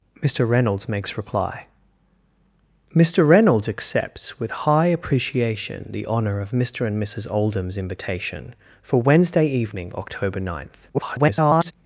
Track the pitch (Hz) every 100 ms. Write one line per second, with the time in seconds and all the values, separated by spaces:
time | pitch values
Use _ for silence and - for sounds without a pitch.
0 | _ _ 151 - 117 120 120 98 - 104
1 | 101 - 104 104 90 - - _ _ _
2 | _ _ _ _ _ _ _ _ _ 160
3 | 165 - 151 180 220 113 104 104 - 120
4 | - - - - 113 - - 151 175 165
5 | - 135 - 127 117 107 - 98 95 104
6 | 107 113 107 101 101 123 123 - 113 104
7 | 104 - 104 104 107 101 92 95 92 92
8 | - 90 - 85 62 - _ _ - 127
9 | 123 156 175 170 156 131 110 92 87 -
10 | - - 101 95 95 78 73 - - -
11 | - - 147 - 151 160 - _